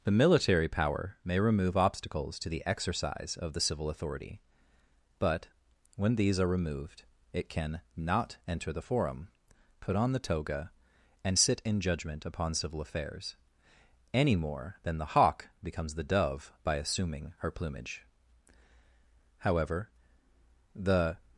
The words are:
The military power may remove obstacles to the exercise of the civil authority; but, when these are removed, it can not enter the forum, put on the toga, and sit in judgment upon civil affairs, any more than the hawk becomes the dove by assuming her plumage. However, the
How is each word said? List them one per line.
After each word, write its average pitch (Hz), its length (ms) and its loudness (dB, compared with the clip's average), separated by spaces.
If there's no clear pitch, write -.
The - 80 0
military 107 560 6
power 78 560 -2
may 90 160 2
remove 98 380 4
obstacles 87 640 0
to - 100 -6
the 80 160 -4
exercise - 760 -4
of 82 140 -4
the 82 80 -2
civil 76 280 -2
authority; 73 520 -8
but, 85 300 0
when 104 200 2
these 98 240 4
are 92 80 4
removed, 78 560 -2
it 87 160 -2
can 78 320 -2
not 85 420 -2
enter 82 260 -4
the 80 80 -4
forum, 82 480 -2
put - 160 -2
on 120 160 2
the 127 80 0
toga, 76 520 -2
and 95 140 2
sit - 300 2
in 107 160 0
judgment 85 440 -2
upon 82 300 -4
civil 78 260 -4
affairs, - 540 -8
any 127 240 4
more 76 460 -4
than 82 160 -4
the 78 160 -6
hawk 104 340 4
becomes 80 300 -6
the 80 100 -6
dove 71 480 0
by 78 140 0
assuming 73 640 -4
her 82 100 -2
plumage. 67 540 -8
However, 85 500 0
the 92 400 2